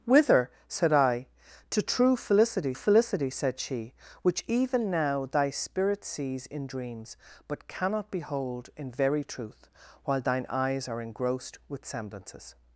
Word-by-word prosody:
'Whither?' 250 - +7 0.2
said 165 -3 +1
I. 130 -4 +4 0.4
'To 210 - +2
true 255 +4 +4
felicity 205 - +3
felicity,' 205 - +4
said 130 -1 -2
she, 120 -2 -5 0.3
'which 180 -1 +2
even 245 -3 +1
now 140 -5 0
thy 140 +1 +2
spirit 195 +7 -1
sees 130 -2 -5
in 140 -1 -7
dreams, 120 -4 -8 0.3
but - - -8
cannot 210 +3 -2
behold 135 -8 -5
in 140 -4 -8
very 140 +3 +1
truth, 120 -6 -11 0.4
while 135 -1 +1
thine 125 -1 0
eyes 130 0 -1
are 115 0 -4
engrossed 125 +3 -4
with 140 -2 -9
semblances.' 110 -6 -10
140 Hz, 140 wpm, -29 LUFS, 125-190 Hz, 0.4 s, Whither